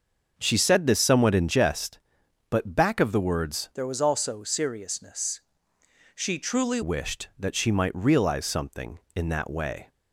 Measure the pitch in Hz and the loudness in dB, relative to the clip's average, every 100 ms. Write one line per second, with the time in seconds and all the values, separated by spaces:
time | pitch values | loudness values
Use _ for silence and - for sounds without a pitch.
0 | _ _ _ _ - - - 185 147 104 | _ _ _ _ 0 2 4 4 4 2
1 | - 127 117 95 85 131 95 - - - | 4 6 6 4 2 2 2 0 -10 -12
2 | _ _ _ _ _ 113 101 82 185 226 | _ _ _ _ _ -2 0 0 0 2
3 | 131 104 90 85 80 76 - - 127 127 | 2 2 2 0 -2 -6 -8 -8 -8 0
4 | 147 143 - 107 104 - 147 113 95 - | 0 0 -4 -8 -6 -4 -4 -6 -10 -10
5 | 95 - - - _ _ _ _ _ _ | -10 -8 -8 -8 _ _ _ _ _ _
6 | _ - - 170 - 247 247 240 80 76 | _ -8 -4 -4 -2 0 0 -2 -2 -4
7 | - - - - 95 - 117 98 92 90 | -4 -8 -12 -6 -4 -2 0 2 0 0
8 | 113 156 92 71 - - 69 - 58 80 | 2 4 2 0 -4 -4 -6 -10 -12 -12
9 | _ - 82 78 - 78 73 50 - _ | _ -4 -2 -2 -4 -6 -6 -8 -14 _
10 | _ | _